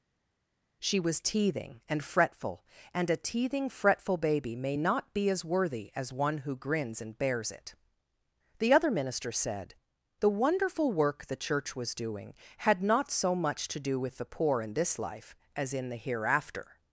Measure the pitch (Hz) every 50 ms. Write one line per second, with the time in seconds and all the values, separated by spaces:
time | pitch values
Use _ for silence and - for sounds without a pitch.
0 | _ _ _ _ _ _ _ _ _ _ _ _ _ _ _ _ - - - 196
1 | 165 165 160 - - - - 214 208 196 143 117 - - - 113 _ - 151 151
2 | 143 - - 180 170 - - - - 107 87 - _ _ - - - - - 180
3 | 175 165 165 160 - - - 233 247 254 277 277 269 262 - - - 202 185 -
4 | - - 185 170 160 156 151 147 131 117 113 123 127 135 143 147 156 180 226 277
5 | - _ _ 208 202 196 190 180 175 160 175 190 190 165 131 113 101 - _ 139
6 | 131 120 127 127 143 147 156 151 127 147 135 131 - 135 151 160 139 113 113 -
7 | 113 110 110 _ 139 135 127 117 107 - - - _ - - _ _ _ _ _
8 | _ _ _ _ _ _ _ _ _ _ _ _ 220 233 262 302 320 311 226 156
9 | 131 131 - - - 120 110 - - 123 104 101 90 - - _ _ _ _ _
10 | _ _ _ _ - 208 202 202 240 294 349 381 392 370 - - 311 269 202 156
11 | 147 147 143 - - - 135 - - - 151 143 - - - 131 120 - - -
12 | 117 113 107 101 101 104 - - - - - - - 220 208 180 190 202 220 262
13 | 285 - - - - 180 180 180 165 147 143 - - - - 156 135 139 135 131
14 | 127 127 - - 123 _ - - 165 151 135 117 110 110 107 143 175 - - -
15 | 107 85 104 110 - - - _ _ _ _ - 143 131 139 131 127 123 120 117
16 | - 143 123 113 107 117 135 147 - - - 92 - - - _ _ _